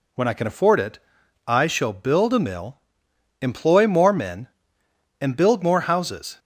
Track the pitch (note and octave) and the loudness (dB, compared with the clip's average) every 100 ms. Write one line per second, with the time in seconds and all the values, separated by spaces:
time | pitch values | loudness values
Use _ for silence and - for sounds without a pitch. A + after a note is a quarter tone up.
0 | _ - A#2+ A2 A2+ - G3 G#3 G2 - | _ -4 -4 -4 -8 0 2 2 -2 -10
1 | _ _ _ _ - A#2+ D#3 - B2 G2 | _ _ _ _ -2 0 0 -2 -6 -6
2 | B2+ D#3+ A3+ A#3+ B2 F2 G2+ - _ _ | -2 0 2 0 -2 -6 -12 -16 _ _
3 | _ _ _ _ B2+ - D#3+ F3+ A3 E3+ | _ _ _ _ -8 -2 4 4 4 4
4 | F#3 F#3+ F#2+ F2+ B2+ _ _ _ _ _ | 2 2 -6 -10 -16 _ _ _ _ _
5 | _ _ C#3 B2 F#3+ A#3 E3+ F3+ - F3 | _ _ -6 2 2 2 0 0 0 -2
6 | F3 G2 - - | -4 -10 -14 -18